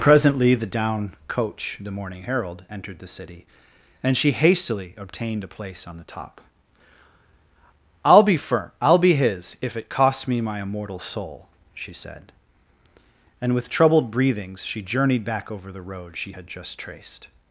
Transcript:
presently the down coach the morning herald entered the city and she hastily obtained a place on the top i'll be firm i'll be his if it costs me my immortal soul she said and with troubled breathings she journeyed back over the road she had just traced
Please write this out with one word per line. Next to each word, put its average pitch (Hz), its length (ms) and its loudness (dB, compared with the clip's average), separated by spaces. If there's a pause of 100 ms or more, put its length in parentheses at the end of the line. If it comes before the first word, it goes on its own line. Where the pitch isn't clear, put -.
presently 139 540 6
the 113 100 -4
down 107 460 -2 (160)
coach - 520 -4
the 101 120 -8
morning 95 320 -8
herald 95 480 -6
entered 98 260 -12
the 92 100 -14
city 87 380 -12 (560)
and 127 160 2
she 147 140 2
hastily 117 680 2
obtained 107 460 -6
a 92 40 -10
place 95 400 -10
on 82 120 -12
the 82 40 -16
top - 380 -14 (1600)
i'll 180 200 10
be 175 120 4
firm 117 460 -2
i'll 151 180 6
be 175 160 6
his 110 460 0
if 120 160 -6
it 113 140 -8
costs 131 360 2
me 123 140 0
my 107 220 -4
immortal 101 380 -6
soul 78 500 -10 (240)
she - 180 -14
said 82 400 -14 (1080)
and 123 120 2
with 123 140 -2
troubled 156 420 4
breathings 104 540 -2
she - 180 -8
journeyed 120 440 0
back 110 260 -6
over 95 180 -12
the 92 120 -12
road 90 340 -12
she - 160 -10
had 92 160 -16
just - 340 -12
traced - 480 -14 (240)